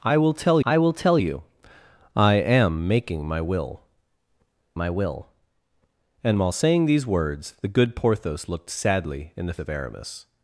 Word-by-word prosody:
"I 150 - +3
will 155 0 +4
tell 160 +1 +3
I 155 +7 +3
will 165 0 +4
tell 170 +1 +3
you; - - -1 0.7
I 105 0 +6
am 100 -7 +3
making 90 -10 -1
my 80 +1 -3
will 90 0 -5 1.0
my 85 +1 -3
will." 90 -3 -4 1.0
And 110 -3 +2
while 95 -2 +1
saying 165 - +3
these 150 -3 +2
words, 75 -7 -3
the 100 - -4
good 120 +2 +2
Porthos 110 -10 -2
looked - - -8
sadly 80 -5 -2
in 90 - -6
the 85 +1 -7
of - - -9
Aramis. 70 -4 -9
100 Hz, 160 wpm, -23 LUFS, 85-130 Hz, 1.0 s, I